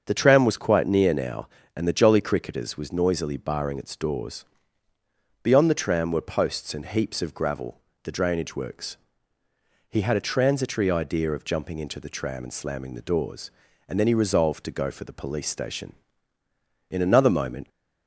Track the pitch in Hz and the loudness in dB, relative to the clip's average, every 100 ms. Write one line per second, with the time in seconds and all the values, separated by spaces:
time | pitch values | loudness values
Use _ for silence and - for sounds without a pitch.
0 | - 107 143 135 123 - - 101 67 98 | -4 4 8 8 6 2 4 4 6 4
1 | 95 73 62 57 - _ _ - 85 82 | 4 2 -4 -8 -12 _ _ -4 -2 6
2 | 110 107 - 95 - 65 58 - 71 87 | 6 6 2 -2 -2 -8 -8 -10 -6 0
3 | 90 82 78 67 71 73 71 69 - - | 0 0 -4 -6 -4 -4 -4 -6 -12 -6
4 | 78 67 55 - - _ _ _ _ _ | -4 -4 -8 -14 -20 _ _ _ _ _
5 | _ _ _ _ 117 131 165 147 - 85 | _ _ _ _ 4 6 6 2 0 0
6 | 82 80 - - 82 - - 73 80 101 | 0 -2 -2 -2 0 -2 -10 -10 -4 -4
7 | 113 - 82 - 78 73 60 - _ _ | -4 -6 -8 -4 -4 -4 -10 -14 _ _
8 | - 76 90 85 76 69 62 - - - | -10 -2 -2 0 -4 -8 -10 -12 -16 -16
9 | _ _ _ _ _ _ _ _ _ 110 | _ _ _ _ _ _ _ _ _ -4
10 | 101 104 - - 135 139 131 - 95 85 | 0 -2 -2 0 0 0 -4 -2 0 0
11 | 76 82 80 73 - 82 76 78 73 71 | -2 -2 -2 -4 -4 -6 -4 -8 -8 -10
12 | 69 - 71 65 62 - 71 69 65 60 | -12 -8 -8 -8 -10 -10 -8 -8 -8 -12
13 | 57 85 64 - - _ _ _ - 95 | -2 -2 -2 -10 -18 _ _ _ -6 0
14 | 110 113 101 92 80 76 - 67 69 - | 2 4 4 4 2 -2 -8 -4 -6 -6
15 | - - 69 73 - - 57 - 50 - | -14 -10 -8 -6 -6 -8 -8 -8 -12 -18
16 | _ _ _ _ _ _ _ _ _ 92 | _ _ _ _ _ _ _ _ _ -2
17 | 90 117 135 82 65 62 67 _ _ _ | 4 6 6 2 -2 -8 -14 _ _ _